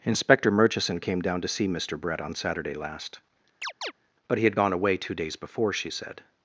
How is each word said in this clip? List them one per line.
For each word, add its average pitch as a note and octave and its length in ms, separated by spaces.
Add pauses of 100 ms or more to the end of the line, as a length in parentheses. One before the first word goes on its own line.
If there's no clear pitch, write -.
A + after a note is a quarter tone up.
"Inspector A#2 460
Murchison G#2 500
came F#2 220
down F2+ 200
to F#2 60
see G2+ 200
Mister E2+ 280
Brett D#2+ 280
on D#2+ 120
Saturday D#2+ 380
last, D2+ 480 (1080)
but A#2 100
he A2 60
had G2+ 120
gone G2+ 180
away F#2 240
two F#2 200
days D#2+ 200
before," - 360
she - 180
said. - 320 (220)